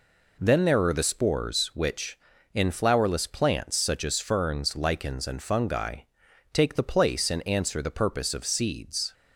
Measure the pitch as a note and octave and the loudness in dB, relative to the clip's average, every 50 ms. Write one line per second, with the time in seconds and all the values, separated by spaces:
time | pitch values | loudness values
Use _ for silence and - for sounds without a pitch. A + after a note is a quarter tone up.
0 | _ _ _ _ _ _ _ - F#2 G#2+ C3 E3 F#3 F3 D3 A2 F2+ F2 E2 D2 | _ _ _ _ _ _ _ 0 4 4 4 6 6 4 4 4 4 4 2 2
1 | - - - - B2+ G#2 D#2 B1+ A#1 A#1 B1 - - - _ D2+ E2 C#2+ - - | 0 0 0 2 2 2 2 0 -2 -2 -2 -2 -2 -2 _ -2 -2 -2 -2 -4
2 | - - - _ _ _ _ _ _ _ _ G#2+ F#2+ F#2 - - A2+ A#2 A#2+ A#2+ | -10 -12 -12 _ _ _ _ _ _ _ _ 0 0 0 0 2 2 4 4 4
3 | A2 G2 F2 E2 - - - - D3 D3 F#2+ B1+ - - - - - - D#2 - | 4 2 2 0 -2 -6 -2 0 2 2 2 0 -4 -4 -4 -2 0 0 -2 -2
4 | - D2 - - - - G#2+ G2 F2 D#2+ D2 C#2+ C#2+ - - D2 D2 D#2+ E2 - | -2 -4 -4 -4 -2 -2 0 0 0 0 -2 -2 -2 -4 -2 0 0 0 0 0
5 | - C#2+ C2+ C2 B1+ C2 C2 C2 - - G#2+ A2+ A#2+ F#2+ - A2+ A1 - A#2 - | -4 -6 -6 -6 -6 -6 -8 -8 -4 -2 0 0 0 0 -2 -4 -4 -6 -8 -10
6 | - _ _ _ _ _ _ _ _ _ - - D3+ - - - - - - F#3 | -16 _ _ _ _ _ _ _ _ _ 2 2 2 2 2 -2 -4 0 2 2
7 | F3 F2+ B1+ - - - E2+ E2+ - G2+ G2+ G2+ F2+ - - D#2+ C#2+ D2+ - - | 2 2 2 -2 -2 -2 -2 -2 -2 0 0 0 0 -2 -4 -4 -4 -4 -2 0
8 | A2 G2+ - C#2 C2+ - - C2 - - - - A#2+ G#2+ D#2+ A#1 - - - - | 0 0 0 -2 -6 -4 -6 -4 -4 -4 -2 -2 -2 -2 -4 -6 -10 -8 -6 -6
9 | - - - _ _ _ _ | -6 -6 -8 _ _ _ _